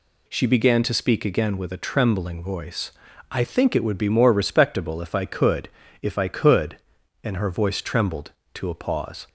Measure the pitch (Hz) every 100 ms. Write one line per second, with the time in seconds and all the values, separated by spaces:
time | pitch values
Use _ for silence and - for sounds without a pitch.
0 | _ _ _ - 120 120 123 120 113 117
1 | - 113 104 101 110 95 90 90 - -
2 | 123 101 87 85 87 92 78 - - _
3 | - - - 123 120 - 262 123 113 98
4 | 104 113 123 101 101 - 139 - 85 80
5 | 85 101 92 - 123 78 - _ - -
6 | 107 104 95 - 151 113 78 - _ _
7 | _ _ 110 95 101 90 101 - - 123
8 | 101 76 - _ _ - 90 85 - 80
9 | - - -